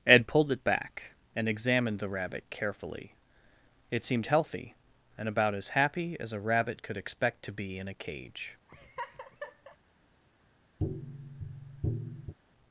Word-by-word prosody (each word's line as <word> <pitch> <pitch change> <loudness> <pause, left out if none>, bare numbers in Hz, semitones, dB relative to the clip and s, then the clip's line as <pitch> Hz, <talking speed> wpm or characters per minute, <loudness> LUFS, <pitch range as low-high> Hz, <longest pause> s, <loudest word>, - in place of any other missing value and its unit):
Ed 125 -2 +13
pulled 150 +1 +4
it 130 - -1
back - - +1 0.3
and 115 0 0
examined 110 0 +3
the 105 - -4
rabbit 95 -2 -4
carefully. - - -6 0.8
It 115 -1 0
seemed 120 -5 +2
healthy 155 +1 +1 0.4
and 110 +1 -3
about 105 -1 +3
as 100 0 -1
happy 160 +5 +2
as 115 -1 -5
a 105 - -4
rabbit 115 +2 +1
could - - -7
expect - - -1
to - - -5
be 100 -2 -7
in 95 0 -8
a 95 - -7
cage. - - -9
115 Hz, 125 wpm, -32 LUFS, 105-125 Hz, 0.8 s, Ed